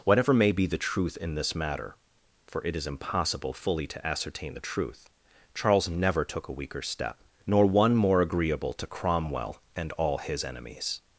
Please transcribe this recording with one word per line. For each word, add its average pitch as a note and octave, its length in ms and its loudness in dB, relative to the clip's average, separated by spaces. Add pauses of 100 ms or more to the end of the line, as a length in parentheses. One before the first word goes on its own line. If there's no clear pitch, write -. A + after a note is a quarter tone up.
Whatever B2 300 6
may G#2+ 180 6
be F#2+ 140 2
the E2+ 120 -2
truth - 420 -2
in E2 160 -4
this D2 180 -2
matter, C#2+ 420 -4 (520)
for - 180 -6
it E2 100 -4
is D2 120 -6
impossible C#2+ 640 -4
fully D#2+ 340 -2
to - 180 -12
ascertain D#2 500 -6
the - 60 -10
truth, - 500 -6 (440)
Charles G2+ 360 2
never E2+ 340 2
took - 240 -6
a C#2 60 -8
weaker C#2 280 -8
step, - 360 -6 (280)
nor G#2 200 6
one G#2 300 6
more F#2+ 260 6
agreeable D#2+ 520 0
to - 140 -8
Cromwell D#2 720 -2 (180)
and D#2+ 180 -6
all D2+ 240 0
his D2 260 -6
enemies. A#1+ 580 -10 (160)